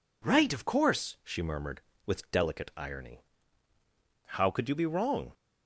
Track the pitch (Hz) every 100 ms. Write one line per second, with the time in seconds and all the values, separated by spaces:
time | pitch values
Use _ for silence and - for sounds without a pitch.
0 | _ _ - 277 302 127 - 262 302 -
1 | - - - - 82 76 73 71 _ _
2 | - 95 - 90 82 78 - - 69 67
3 | 60 60 _ _ _ _ _ _ _ _
4 | _ _ - - 95 113 123 143 165 170
5 | 247 247 64 - _ _